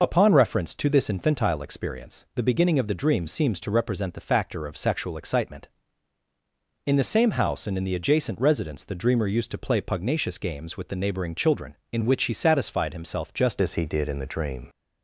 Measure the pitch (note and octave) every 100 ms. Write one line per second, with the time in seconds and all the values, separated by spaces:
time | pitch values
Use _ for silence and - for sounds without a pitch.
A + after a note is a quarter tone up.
0 | - E3+ G#3 D#3 A2 G#2+ E2+ - D3 C#3+
1 | - F#2+ D#3 D3 G#2 D2+ C#2+ - E2 B1+
2 | A#1+ - - - A#2 A#2+ F3 D3+ G#2+ F#2
3 | D3+ A#2 E2+ - D3 G2 - A2 A2+ F#2
4 | F#2+ - - A#2+ - E2+ D2+ - A2 G2+
5 | F#2 D#2+ - B2+ - C#2+ - _ _ _
6 | _ _ _ _ _ _ _ _ - C#3
7 | B2+ G#3+ A#3+ C3 F2+ D2 - F#2+ F#2+ F2+
8 | E2+ D#3 - F#2 C#3 C#3 D#2+ D2 - F2+
9 | A2+ B2 G#2 G#2+ - - - G2+ - F2+
10 | G2 D3+ - - F2+ D2 E2 - - F#2
11 | G2 F#2 F2 E2 E3 B2 C#2 - _ A#2
12 | A2+ B2+ - A2 D#3+ D#3 - F#2+ D#2+ D#2+
13 | - F2 D2+ - B2 - F2+ - D#2 D#2
14 | D2 C#2 C2+ - D2+ C2 B1+ _ _ _